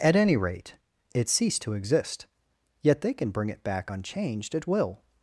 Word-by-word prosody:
At 160 +2 +7
any 200 -5 +7
rate 90 -6 -4 0.4
it 120 -2 +1
ceased 230 -6 +4
to 110 - -4
exist, 100 -1 0 0.6
yet 150 -1 +5
they 225 +5 0
can 115 - -3
bring 105 +1 -2
it - - -10
back 95 0 -4
unchanged 105 - -5
at 160 - -2
will. 190 +4 0
120 Hz, 185 wpm, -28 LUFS, -, 0.6 s, At